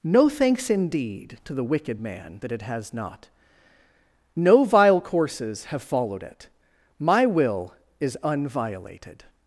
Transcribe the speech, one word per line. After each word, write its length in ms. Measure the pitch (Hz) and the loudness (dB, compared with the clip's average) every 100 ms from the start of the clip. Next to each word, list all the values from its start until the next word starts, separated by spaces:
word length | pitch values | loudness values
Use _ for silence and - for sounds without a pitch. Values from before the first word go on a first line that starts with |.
No 260 | 160 220 294 | 4 6 6
thanks 420 | 294 262 254 - | 4 2 2 0
indeed 680 | 202 175 156 117 98 - 117 | 0 0 -2 -4 -8 -14 -20
to 100 | - | -8
the 100 | 135 | -6
wicked 380 | 120 151 143 107 | -2 -2 -4 -8
man 400 | 110 90 82 98 | -8 -10 -14 -14
that 100 | 123 | -10
it 100 | 117 | -10
has 320 | 101 117 104 | -8 -10 -8
not. 360 | 120 98 - - _ _ _ _ _ _ _ _ _ _ - | -10 -10 -12 -20 _ _ _ _ _ _ _ _ _ _ 0
No 280 | 175 240 | 6 6
vile 360 | 247 208 202 180 | 6 6 6 4
courses 680 | - 170 151 - 113 104 - | 0 -2 0 -4 -8 -8 -10
have 160 | 143 | -10
followed 400 | - 131 117 95 | -4 -4 -4 -6
it. 260 | - - - _ _ _ _ _ | -12 -18 -20 _ _ _ _ _
My 260 | 151 208 254 | 2 4 4
will 480 | 165 127 98 87 _ _ _ | 4 2 0 -8 _ _ _
is 160 | 139 120 | -6 -4
unviolated. 1000 | 151 143 143 131 113 95 92 90 - - - _ | -4 -2 -4 -4 -4 -8 -12 -18 -20 -20 -20 _